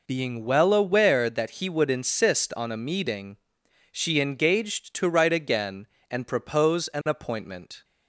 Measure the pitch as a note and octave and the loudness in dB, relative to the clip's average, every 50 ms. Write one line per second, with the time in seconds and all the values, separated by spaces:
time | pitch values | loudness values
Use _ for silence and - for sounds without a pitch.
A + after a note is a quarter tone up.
0 | _ - C3 C3 C3 B2+ A#2+ A2+ A2 A#2+ C3 D3 E3 F#3+ G#3 G#3 G#3 F3+ F#3 G#3+ | _ -6 -4 -4 -4 -4 -6 -6 -2 2 4 4 6 6 6 4 4 4 4 4
1 | G#3+ G3 C#3+ B2+ A#2+ A#2 A2+ A#2 A2+ - - - F#3 F#3 E3+ D#3+ D3+ C3+ C3 B2+ | 6 6 4 4 2 0 0 -2 -4 -4 -6 -8 -8 -4 0 0 2 2 0 -2
2 | B2+ - - - A3+ G#3+ D3 - - - - - A#2 A#2 A2+ A2 A#2 C#3 F3 G3 | -2 -4 0 2 2 2 2 2 -2 -4 -4 -6 -6 -6 -6 -6 -6 -4 -4 -4
3 | F3+ B2 G#2+ G2+ G2 G2 G2+ _ _ _ _ _ _ _ _ _ _ _ _ - | -2 -4 -4 -6 -8 -14 -16 _ _ _ _ _ _ _ _ _ _ _ _ -6
4 | - E3+ D#3+ D3 C#3 C#3 C#3 B2 D#3 D#3+ F#3 A3 A3+ G#3+ - - _ - - - | -4 0 0 0 0 0 0 0 2 2 2 2 0 -4 -8 -10 _ -10 -6 -2
5 | G3 F3 E3 E3 D#3+ E3 E3 E3+ D3+ B2+ A#2+ G#2+ G#2 G2 F#2+ G2 G#2 _ _ _ | -2 2 4 4 4 4 2 0 0 0 0 0 0 -4 -8 -12 -16 _ _ _
6 | _ _ B2 B2 B2 - C3 A#2 - - - D3+ D3+ D#3+ E3 F3 D#3+ - - D3 | _ _ -6 -6 -4 -4 -4 -4 -4 -2 2 4 4 4 2 0 -4 -6 -8 -4
7 | - D#3 C#3+ - - - A#2 A2 F#2 - F#2+ F2+ F2 _ - - _ _ _ _ | -4 -4 -4 -4 -6 -6 -6 -6 -6 -10 -12 -14 -14 _ -20 -20 _ _ _ _
8 | _ | _